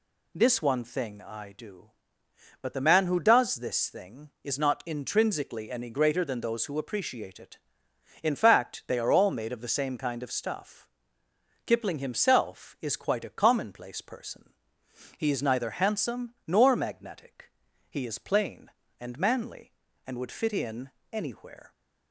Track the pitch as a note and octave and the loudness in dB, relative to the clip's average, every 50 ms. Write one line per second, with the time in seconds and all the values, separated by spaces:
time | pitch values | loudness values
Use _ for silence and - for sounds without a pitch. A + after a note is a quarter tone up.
0 | _ _ _ _ _ _ _ E3 G#3+ B3+ - - E3 C#3+ C3 B2 A#2 - - C#3 | _ _ _ _ _ _ _ 4 4 4 4 2 2 2 2 2 -2 -4 -4 -4
1 | A#2+ G#2+ G#2 G#2 F#2+ F#2 G#2+ G#2+ G#2 G2+ G2 - A#2+ G#2 F#2+ F2+ G2+ A2 _ _ | -4 -4 -8 -14 -14 -12 -12 -12 -12 -12 -14 -14 -16 -16 -16 -18 -20 -20 _ _
2 | _ _ _ _ _ _ _ _ - - - _ - B2+ - C3+ C3+ D3+ E3+ F#3+ | _ _ _ _ _ _ _ _ -20 -20 -20 _ -8 -6 -4 2 4 6 6 6
3 | F#3+ F3 F3+ F3+ C#3+ G#3+ A3+ B3+ B3+ - - A#2+ A#2+ A2+ - - - - - A2 | 4 2 0 2 6 6 6 6 6 2 -4 -6 -6 -4 -4 -4 -6 -6 -8 -12
4 | F#2 F#2 A2 C#3 D3+ D3 _ _ _ D3 C3 C3 D3+ D3 C#3+ - - E3+ D#3 D3 | -14 -12 -14 -16 -18 -18 _ _ _ -8 -4 0 0 0 0 0 -4 -6 -6 -4
5 | C3+ - - G#3 A3+ A3 F#3+ D#3 C#3 _ A#2+ A2 A2 G#2+ B2+ A#2+ B2 A#2+ A2+ C3+ | -4 0 2 2 2 2 0 -2 -6 _ -6 -6 -6 -6 -6 -6 -6 -6 0 2
6 | D3+ D#3 D3+ F3+ F3 C#3 C3 A#2+ A2+ A2+ A2+ A#2 - - C#3 D3+ D3+ - - G#3 | 2 4 4 2 -2 -2 -2 -4 -2 -4 -4 -4 -4 -4 -4 -6 -4 -4 -6 -6
7 | - - - A#2 G#2 F#2+ F#2 - - _ - _ _ _ _ _ _ _ _ _ | -6 -6 -8 -8 -10 -10 -12 -16 -20 _ -20 _ _ _ _ _ _ _ _ _
8 | _ _ - - - D#3 D3 - - A3+ G#3 C3+ B2 - - - _ - B2+ B2 | _ _ -20 -4 -2 -2 0 6 6 8 8 6 4 -2 -12 -18 _ -2 -2 0
9 | A#2 A#2+ C#3 F3 G3+ G3 D3+ A#2 A2 A2+ B2 A2 A#2 A#2 - - C#3 C3 C3 A#2 | 4 4 4 6 4 4 0 -2 -4 -4 -6 -6 -6 -4 -4 -2 -2 -4 -4 -4
10 | - B2+ A#2+ A#2+ B2 A#2+ - - - F#3 D3+ - - - - - - _ _ _ | -4 -6 -4 -6 -8 -8 -8 -8 -6 -6 -8 -8 -12 -18 -20 -20 -20 _ _ _
11 | _ _ _ _ _ _ _ _ _ _ _ _ _ - A#3 A3+ - G3+ E3 C3+ | _ _ _ _ _ _ _ _ _ _ _ _ _ 2 2 2 2 -4 -2 -2
12 | C#3 B2+ A#2+ - - C4 C4 G3 F#2 F2 F#2 - - - - _ - D3 - - | -4 -4 -2 0 4 6 6 6 4 0 -8 -16 -20 -20 -16 _ -6 -6 -6 -4
13 | - - C3 A#2 A#2 A2 _ - G3 A3+ B3+ G#3+ C3+ G#2 F#2+ - F#2+ G2 - - | -2 -2 -2 -2 -2 -10 _ 4 4 4 4 4 -2 -6 -12 -14 -16 -12 -12 -14
14 | - - - - - - - - _ _ _ _ _ _ _ _ _ _ _ - | -12 -12 -16 -14 -12 -14 -16 -16 _ _ _ _ _ _ _ _ _ _ _ -20
15 | - - - _ D#3+ D3 C#3+ A#2 C#3 C#3 C3 B2+ A#2 A2+ - - F3+ G#3 G#3+ G#3 | -20 -20 -10 _ 0 0 0 2 2 2 2 2 0 -4 -2 0 0 0 0 0
16 | - A#3+ A#3+ B3 B3 A#3 _ _ _ - E3+ G#3 B3 C4+ B3+ F3+ C3 A2 G2 _ | -4 -4 -4 -6 -8 -10 _ _ _ 0 4 6 6 6 6 2 -2 -4 -6 _
17 | - F#2+ E2 - - - _ - - _ _ _ _ _ _ _ _ _ _ D3 | -14 -14 -14 -14 -18 -20 _ -20 -20 _ _ _ _ _ _ _ _ _ _ -4
18 | B2+ A#2 G#2+ - _ - F#3+ G#3 G#3 B2+ F#2 F2 E2+ - _ _ _ _ _ _ | -4 -4 -6 -10 _ 0 0 0 0 -2 -8 -14 -20 -20 _ _ _ _ _ _
19 | B2 B2 B2 C3+ F3 G#3+ B3+ B3+ G3+ G#2+ F2 F2 - _ _ _ _ _ _ _ | -10 -10 -4 0 0 0 0 0 -2 -6 -10 -14 -18 _ _ _ _ _ _ _
20 | _ - B2+ A#2+ B2+ B2 - - - A3 G#3+ F#3 C3 A2+ A2 A#2 C3 C#3 _ _ | _ -8 -6 -6 -6 -6 -6 -4 -4 -2 -2 -2 -4 -4 -6 -8 -10 -12 _ _
21 | _ _ - A3 F3+ C#3 G2+ - - F2+ - - - - _ _ _ _ _ _ | _ _ -8 -6 -6 -6 -10 -14 -18 -18 -18 -18 -20 -20 _ _ _ _ _ _
22 | _ _ | _ _